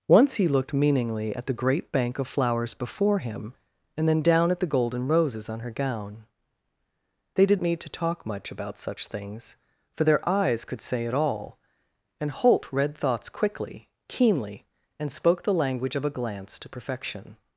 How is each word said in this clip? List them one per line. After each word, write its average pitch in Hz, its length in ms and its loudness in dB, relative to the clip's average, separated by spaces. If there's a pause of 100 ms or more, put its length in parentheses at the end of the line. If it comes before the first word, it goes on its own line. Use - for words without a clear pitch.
Once 220 280 8
he 185 120 2
looked 135 260 2
meaningly 120 640 2
at 123 100 -8
the 131 80 0
great 127 380 0
bank 123 280 0
of 131 80 -2
flowers 120 460 0
before - 460 0
him 110 340 -8 (420)
and 160 140 2
then 156 120 4
down 165 300 4
at 175 80 0
the 180 60 2
golden 123 420 0
roses 139 420 0
on 113 100 -6
her 117 120 -8
gown. 110 540 -4 (1080)
They 190 100 6
did 190 160 2
need 170 200 -2
to - 80 -10
talk - 380 -4
much 101 240 -8
about 101 280 -8
such - 300 -8
things, 104 480 -10 (400)
for 156 80 0
their 151 240 4
eyes 170 360 0
could - 160 -8
say 117 240 -4
it 117 100 -2
all, 131 440 -2 (600)
and 147 100 -2
Holt - 420 2
read 143 240 0
thoughts 123 320 -2
quickly, - 600 -4 (200)
keenly, 135 580 0 (320)
and 147 140 -4
spoke 175 320 0
the - 100 0
language 131 420 0
of 135 80 -2
a 147 60 -2
glance 110 480 -6
to - 100 -14
perfection. - 720 -10 (180)